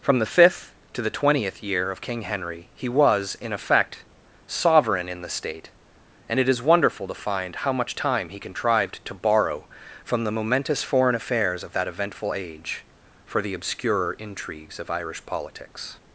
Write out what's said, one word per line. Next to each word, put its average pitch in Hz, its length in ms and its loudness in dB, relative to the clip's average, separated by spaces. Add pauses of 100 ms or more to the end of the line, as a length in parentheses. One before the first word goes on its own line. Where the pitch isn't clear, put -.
From 135 160 4
the 113 140 0
fifth - 420 6 (200)
to 120 100 -4
the 110 80 -2
twentieth 139 500 0
year 92 300 -2
of 92 100 -10
King 117 220 -6
Henry, 87 500 -6
he - 160 -6
was, 120 500 4
in 110 140 -6
effect, - 500 0 (440)
sovereign 117 600 4
in 90 140 -8
the 87 80 -10
state, - 400 -8 (580)
and 120 120 0
it 127 100 4
is 123 100 2
wonderful 135 480 4
to 92 60 -6
find 92 420 -4
how 139 160 0
much 127 220 -2
time 117 360 -2
he 98 100 -10
contrived 104 680 0
to - 80 -8
borrow 92 540 2 (360)
from 117 200 -2
the 110 80 0
momentous 117 500 -2
foreign 127 320 2
affairs 104 500 -2
of 90 100 -12
that 92 140 0
eventful 101 460 -4
age 82 500 -8 (420)
for 104 180 -2
the 98 100 -4
obscurer 92 600 -2
intrigues 90 640 -10
of 85 100 -10
Irish 85 380 -6
politics. - 720 -10 (160)